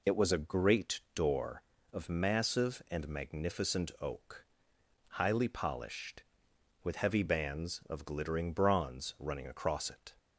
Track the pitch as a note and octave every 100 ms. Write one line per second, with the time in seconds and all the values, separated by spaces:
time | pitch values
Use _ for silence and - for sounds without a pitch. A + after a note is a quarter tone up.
0 | - G2 F#2+ F2 D2+ F#2 F#2+ A2 - -
1 | _ - D2+ C#2 A#1+ A#1+ _ _ _ G2
2 | E2 E2+ F#2+ A2 A#2 B2 B2 B2+ - E2+
3 | D2 D2 D2 D2+ D#2 - G2 F#2 E2+ -
4 | C#2+ A#1+ _ - _ _ _ _ _ _
5 | _ - F#2+ A2+ B2 - E2 B1+ A1+ -
6 | - - _ _ _ _ _ _ F2+ -
7 | G2+ G#2+ E2+ D#2+ D2 C#2+ E2+ - - D2+
8 | D2 D2 D#2 E2 E2+ D#2+ G2 G2 C#2+ B1+
9 | - - D2 C#2 C2 - F2 D2 - -
10 | - _ _